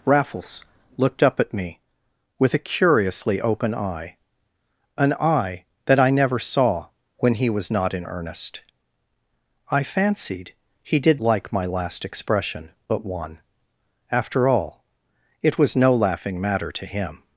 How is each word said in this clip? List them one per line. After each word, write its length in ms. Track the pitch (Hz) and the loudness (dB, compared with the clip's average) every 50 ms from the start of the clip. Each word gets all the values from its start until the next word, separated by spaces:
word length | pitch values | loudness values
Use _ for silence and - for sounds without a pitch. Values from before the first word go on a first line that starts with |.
| _ | _
Raffles 600 | 131 135 147 131 - - 90 - - - - - _ _ _ _ _ _ | 4 4 4 2 -2 -8 -12 -10 -10 -12 -12 -12 _ _ _ _ _ _
looked 240 | - 127 135 - - | 0 0 0 2 4
up 180 | 147 131 - - | 2 4 4 2
at 140 | 120 - - | -2 -2 -2
me 260 | 101 90 85 - _ _ _ _ _ _ _ _ _ _ _ _ _ | -6 -6 -6 -8 _ _ _ _ _ _ _ _ _ _ _ _ _
with 160 | 131 123 - | 2 2 2
a 100 | 147 _ | -2 _
curiously 760 | - - - 196 175 151 117 98 95 - - - 113 101 98 | -4 -2 0 2 4 4 4 2 0 -2 -2 0 0 -2 0
open 360 | 110 113 107 - - 110 110 | 0 -2 0 0 -2 -4 -2
eye, 420 | 120 104 95 87 80 82 95 - _ _ _ _ _ _ _ _ _ _ _ _ _ _ _ _ | -4 -4 -6 -6 -8 -10 -12 -16 _ _ _ _ _ _ _ _ _ _ _ _ _ _ _ _
an 160 | - 143 139 147 | 0 0 0 2
eye 520 | - - 160 160 135 101 92 90 90 _ _ _ _ _ | 0 0 0 2 0 0 -2 -6 -10 _ _ _ _ _
that 140 | - 135 135 | 2 4 6
I 100 | 131 131 | 6 4
never 300 | 139 139 139 127 127 117 | 4 2 2 2 0 -2
saw 480 | - - - 143 131 113 92 85 82 _ _ _ _ _ _ | -2 0 0 2 2 2 0 -2 -6 _ _ _ _ _ _
when 180 | _ - 123 117 | _ 0 0 2
he 160 | 101 127 117 | 2 0 -2
was 180 | 107 104 98 - | 0 -2 -2 0
not 240 | 110 101 92 92 - | 0 0 0 -2 -2
in 120 | 90 87 | -4 -8
earnest. 580 | 90 92 90 82 82 - - - - - - _ _ _ _ _ _ _ _ _ _ _ _ _ _ _ _ _ _ _ _ _ - | -8 -8 -8 -8 -8 -6 -6 -6 -6 -6 -10 _ _ _ _ _ _ _ _ _ _ _ _ _ _ _ _ _ _ _ _ _ -2
I 140 | 143 143 135 | -2 -2 -2
fancied 680 | - - 190 196 208 202 - - - 98 90 92 - _ _ _ _ _ _ | -2 -2 0 0 0 0 0 -2 -4 -4 -8 -10 -16 _ _ _ _ _ _
he 160 | _ - - | _ -2 -2
did 240 | 147 135 160 151 139 | 2 4 4 2 4
like 320 | 113 113 113 101 - - | 2 2 2 2 -2 -4
my 140 | - 98 90 | -4 -2 -2
last 380 | 90 90 92 90 85 - - - | -2 -2 -4 -4 -4 -6 -6 -6
expression 680 | - - - - - 113 101 92 - - 82 80 80 _ _ _ - | -6 -8 -8 -2 0 0 0 0 -4 -8 -10 -14 -14 _ _ _ -4
but 180 | 113 110 113 | -4 -4 -2
one. 320 | 95 90 85 80 80 78 - _ _ _ _ _ _ _ _ _ _ _ _ _ _ | -6 -8 -8 -8 -10 -12 -20 _ _ _ _ _ _ _ _ _ _ _ _ _ _
After 380 | 120 123 113 - - 135 123 135 | -2 -2 -2 -2 0 2 2 4
all, 360 | 131 104 82 76 - _ _ _ _ _ _ _ _ _ _ _ _ _ | 2 2 0 -4 -10 _ _ _ _ _ _ _ _ _ _ _ _ _
it 180 | - - - - | 0 0 4 4
was 160 | 151 117 - | 2 2 4
no 180 | 131 127 131 127 | 4 4 4 4
laughing 460 | 117 107 95 87 - - 101 92 90 | 4 2 0 -2 -4 -6 -8 -4 -2
matter 320 | 95 104 101 92 85 78 | -2 -2 -2 -2 -4 -6
to 140 | - - 98 | -8 -10 -10
him. 360 | 90 95 104 98 80 76 - _ _ _ | -6 -6 -6 -6 -6 -8 -14 _ _ _